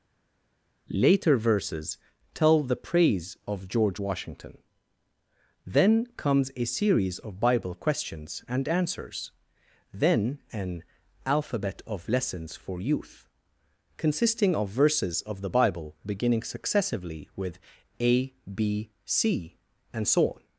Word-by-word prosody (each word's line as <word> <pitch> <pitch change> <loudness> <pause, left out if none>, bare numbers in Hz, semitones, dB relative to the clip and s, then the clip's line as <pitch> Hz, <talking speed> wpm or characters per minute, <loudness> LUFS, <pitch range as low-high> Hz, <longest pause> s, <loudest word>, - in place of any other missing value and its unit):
Later 180 -6 +5
verses 105 -9 0 0.4
tell 155 0 +5
the 125 -1 -1
praise 100 - +2
of 95 -2 -5
George 105 -1 +1
Washington. 100 -2 -6 1.1
Then 220 - +5
comes 140 - +2
a 120 -2 -1
series 115 - +2
of 105 -3 -11
Bible 120 -7 +2
questions 85 - -4
and 130 +4 -2
answers; 175 +1 -2 0.6
then 130 +7 +1
an 90 -5 -5 0.4
"alphabet 130 -8 -1
of 100 -6 -7
lessons 100 -10 -2
for 90 -1 -8
youth," 150 +6 -3 0.7
consisting 200 +4 +2
of 105 -6 -1
verses 130 - +2
of 105 -2 -8
the 100 - -4
Bible 85 -11 +1
beginning 110 +3 0
successively 90 - -2
with 90 -2 -5 0.4
A, 125 +2 +2 0.2
B, 105 +1 -2 0.2
C, 180 - +1 0.3
and - - -3
so - - +5
on. - - -26
110 Hz, 115 wpm, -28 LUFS, 95-145 Hz, 1.1 s, Later